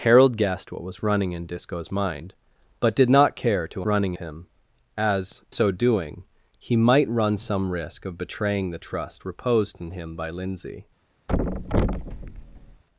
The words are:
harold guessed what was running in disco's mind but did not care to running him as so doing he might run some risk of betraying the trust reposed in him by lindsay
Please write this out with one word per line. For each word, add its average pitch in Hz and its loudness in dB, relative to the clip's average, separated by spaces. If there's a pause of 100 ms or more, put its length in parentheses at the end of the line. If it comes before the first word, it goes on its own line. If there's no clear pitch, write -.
harold 123 8
guessed 98 -2
what - -8
was 92 -10
running 101 2
in 87 -6
disco's 85 -8
mind 92 -4 (460)
but 117 2
did 127 6
not 139 6
care 98 -2
to 90 -8
running 101 0
him 82 -12 (500)
as 101 -2
so 107 2
doing 95 0 (340)
he - 0
might 123 6
run 107 2
some 98 -2
risk 85 -6
of 87 -8
betraying 98 -2
the 85 -8
trust - -8
reposed 107 0
in 85 -8
him 82 -8
by 80 -6
lindsay 92 -8 (2250)